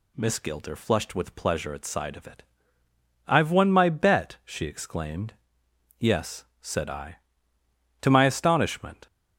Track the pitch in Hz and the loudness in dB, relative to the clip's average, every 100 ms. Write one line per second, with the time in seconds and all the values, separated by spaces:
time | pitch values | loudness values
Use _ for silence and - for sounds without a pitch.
0 | _ - 113 - - 76 78 78 - 110 | _ -4 -2 -2 -6 -8 -10 -12 0 0
1 | - 92 87 - 92 82 78 71 - - | 0 -6 -6 -2 -2 -2 -6 -10 -8 -6
2 | 76 69 - - _ _ _ _ _ _ | -6 -10 -18 -20 _ _ _ _ _ _
3 | _ _ - 147 156 180 196 190 180 156 | _ _ 2 4 4 4 6 6 4 4
4 | 196 151 85 - - - 73 - - 92 | 4 2 0 -16 -16 -8 -6 -6 -10 -6
5 | 76 80 110 _ _ _ _ _ _ _ | -6 -6 -8 _ _ _ _ _ _ _
6 | 117 87 - - _ _ - - 73 71 | 0 0 -2 -16 _ _ -6 -6 -4 -8
7 | 73 85 _ _ _ _ _ _ _ _ | -12 -18 _ _ _ _ _ _ _ _
8 | 135 135 135 - 170 165 98 - 76 - | 4 6 4 2 2 2 0 -4 -14 -18
9 | - _ _ | -20 _ _